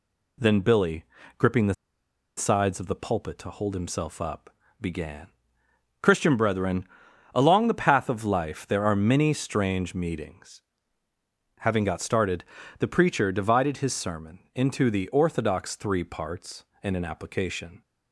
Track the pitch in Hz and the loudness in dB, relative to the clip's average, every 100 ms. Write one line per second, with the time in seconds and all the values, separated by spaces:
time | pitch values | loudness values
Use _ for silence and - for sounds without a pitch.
0 | _ _ _ _ 113 104 98 113 87 80 | _ _ _ _ 2 4 4 2 2 -4
1 | _ _ - _ 120 127 104 92 _ _ | _ _ -20 _ 2 4 0 -2 _ _
2 | _ _ _ - - 101 101 92 87 92 | _ _ _ -6 0 2 0 -2 -8 -8
3 | - 110 - - 90 - 104 95 90 - | -4 -4 -6 -12 -14 -8 -6 -4 -6 -6
4 | 80 - 80 76 - _ _ _ 95 85 | -8 -6 -8 -8 -16 _ _ _ -6 -6
5 | 80 73 - _ _ _ _ _ _ _ | -8 -10 -18 _ _ _ _ _ _ _
6 | - 190 175 120 110 95 92 92 - - | 2 4 2 4 2 2 0 -2 -4 -20
7 | - _ _ 123 143 196 233 220 - 139 | -20 _ _ 2 6 6 4 2 4 2
8 | - 110 107 92 80 - - 101 104 101 | 2 -4 0 0 -2 -8 -2 2 2 4
9 | 104 135 151 143 - 107 95 95 87 92 | 4 4 2 0 -2 0 0 0 -4 -4
10 | 87 78 76 78 - - _ _ _ _ | -6 -6 -10 -16 -20 -20 _ _ _ _
11 | _ _ _ _ _ _ 113 110 98 85 | _ _ _ _ _ _ 0 2 0 -2
12 | - 117 101 90 - - - - 113 - | 0 0 2 -2 -6 -20 -20 -6 -2 2
13 | 180 - 98 95 101 120 139 135 135 - | 2 2 -2 0 2 2 2 -2 -4 -4
14 | 95 82 80 85 _ 131 131 - 127 101 | -6 -8 -12 -20 _ -2 -2 2 2 2
15 | 92 139 160 - 107 92 - - 107 92 | 0 2 2 2 0 -2 -4 -8 -2 -2
16 | 82 - 78 87 - - _ _ 104 92 | -2 -8 -8 -8 -12 -18 _ _ -6 -4
17 | 85 78 - - 92 - 85 104 _ _ | -6 -10 -8 -6 -4 -6 -12 -20 _ _
18 | _ | _